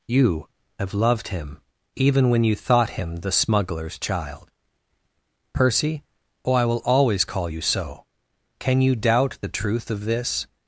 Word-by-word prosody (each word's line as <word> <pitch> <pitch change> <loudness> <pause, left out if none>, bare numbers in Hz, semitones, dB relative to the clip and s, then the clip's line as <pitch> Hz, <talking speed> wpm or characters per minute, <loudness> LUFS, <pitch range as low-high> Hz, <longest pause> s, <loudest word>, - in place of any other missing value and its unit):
You 120 - +2 0.3
have 100 -1 -5
loved 115 +3 +1
him, 75 -7 -8 0.3
even 135 -1 +3
when 120 -1 +3
you 110 -2 +3
thought 120 +1 +2
him 85 -2 -6
the 95 +3 -5
smuggler's 90 -4 +1
child." - - -5 1.0
"Percy! 145 +4 +2 0.4
Oh, 130 - +2
I 125 -1 +3
will 120 0 -1
always 125 -7 +3
call 90 -3 -4
you 80 0 -7
so! - - -2 0.5
Can 130 0 +1
you 130 0 +4
doubt 120 +3 +1
the 100 - -5
truth 110 +3 -3
of 105 -1 -5
this?" 115 +2 -1
115 Hz, 150 wpm, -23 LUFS, 95-125 Hz, 1.0 s, you